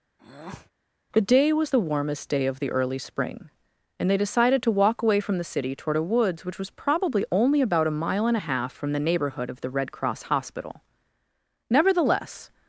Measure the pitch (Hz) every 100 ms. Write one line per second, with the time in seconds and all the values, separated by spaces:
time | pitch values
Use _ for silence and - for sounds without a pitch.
0 | _ _ - 139 165 - - _ _ _
1 | _ 226 196 254 294 311 320 254 170 147
2 | 147 147 - 143 131 131 139 131 127 135
3 | - - - - - _ _ _ _ _
4 | 185 196 202 - 240 262 247 196 202 233
5 | 226 202 - 185 170 147 135 135 - 151
6 | 165 233 214 165 180 180 196 - - 320
7 | 359 220 - 190 254 294 240 170 156 151
8 | 165 190 226 233 156 131 127 - 147 147
9 | 151 170 143 131 123 127 131 135 135 -
10 | 131 113 - 143 - - - - _ _
11 | _ _ _ _ _ _ _ 247 359 349
12 | 269 131 - - - _